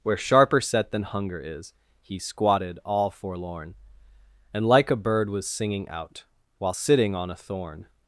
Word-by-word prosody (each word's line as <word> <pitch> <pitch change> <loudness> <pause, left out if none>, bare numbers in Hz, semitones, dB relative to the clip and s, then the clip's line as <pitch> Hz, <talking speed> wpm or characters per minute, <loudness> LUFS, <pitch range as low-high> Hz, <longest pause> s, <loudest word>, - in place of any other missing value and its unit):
Where 105 -1 0
sharper 135 +1 +6
set 110 -2 0
than 105 -1 -3
hunger 95 -2 -6
is 80 0 -12 0.3
He 95 - -10
squatted 95 -2 0
all 100 -1 0
forlorn; 90 -3 -10 0.8
And 105 +1 -3
like 130 +4 +6
a 145 - +3
bird 110 -1 0
was 100 -1 -5
singing 100 -3 -4
out 80 0 -11 0.3
While 95 -2 -3
sitting 110 -2 +3
on 90 0 -5
a - - -10
thorn! 90 -5 -11
100 Hz, 165 wpm, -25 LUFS, 90-110 Hz, 0.8 s, sharper